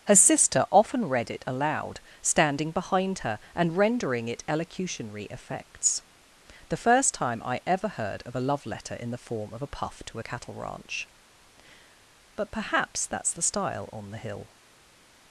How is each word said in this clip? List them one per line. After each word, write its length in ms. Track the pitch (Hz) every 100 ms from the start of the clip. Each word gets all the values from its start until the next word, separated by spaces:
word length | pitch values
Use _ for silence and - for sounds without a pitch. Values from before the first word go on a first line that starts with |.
Her 100 | -
sister 500 | 202 - 320 - 131 -
often 340 | 190 220 262
read 240 | 180 131 113
it 140 | -
aloud, 540 | - 131 151 120 101 - - -
standing 500 | - - 151 143 156
behind 480 | 185 - 190 190 185
her 200 | 123 107 -
and 240 | - 175 170
rendering 500 | 208 247 185 120 113
it 160 | 117 -
elocutionary 800 | 156 170 - 185 - 113 104
effects. 760 | 101 - - 127 - - - - - - - - - - -
"The 80 | 160
first 360 | 233 247 269
time 280 | - 135 113
I 180 | - 123 -
ever 200 | 190 208
heard 360 | - 104 101
of 120 | -
a 60 | 127
love 240 | 131 143
letter 300 | - 95 -
in 160 | 101 120
the 60 | 123
form 360 | - 113 107
of 80 | 120
a 60 | 143
puff 340 | - 190 - -
to 120 | 113
a 40 |
cattle 340 | - 117 -
ranch. 540 | 110 110 98 - - - - - - _ - - - - - _ _ _ -
But 140 | 202
perhaps 560 | 220 202 208 - - -
that's 260 | 220 -
the 100 | -
style 460 | - 208 175 110 98
on 180 | 110 101
the 80 | 104
Hill." 340 | 113 101 - - - - _ _ - - _